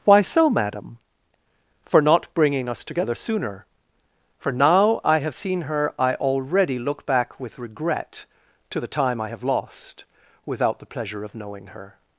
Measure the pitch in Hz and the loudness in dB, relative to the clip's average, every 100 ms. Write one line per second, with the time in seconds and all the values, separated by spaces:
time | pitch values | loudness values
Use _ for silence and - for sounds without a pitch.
0 | - 202 196 330 320 165 104 104 110 117 | 8 6 6 2 4 2 -2 -6 -14 -20
1 | _ _ _ _ _ _ _ _ _ 165 | _ _ _ _ _ _ _ _ _ 4
2 | 147 165 - - 151 139 123 120 - 123 | 6 4 2 0 2 2 -4 -8 -6 -4
3 | 113 120 - 220 120 98 _ _ _ _ | -2 -4 -4 -2 -4 -8 _ _ _ _
4 | _ _ _ _ 151 123 143 180 214 226 | _ _ _ _ -4 2 4 6 4 2
5 | 151 156 147 - 190 180 143 151 147 - | 2 0 0 -6 -4 -4 -2 -2 -4 0
6 | 131 131 135 135 131 185 175 127 123 147 | -2 0 -2 -2 0 0 0 -2 -4 -6
7 | - 127 120 - 127 - 117 107 165 139 | 0 0 0 -6 -12 -10 -14 -6 -4 -4
8 | - - - _ _ _ _ 160 120 156 | -6 -14 -18 _ _ _ _ -6 -4 0
9 | 131 120 110 107 127 120 - - - - | 0 0 -6 -4 -2 -2 -2 -18 -18 -20
10 | - _ _ _ - 117 120 - 107 135 | -20 _ _ _ -10 0 0 -2 -10 -8
11 | 104 104 104 113 104 101 101 101 98 _ | -8 -8 -10 -10 -10 -12 -14 -16 -16 _
12 | _ | _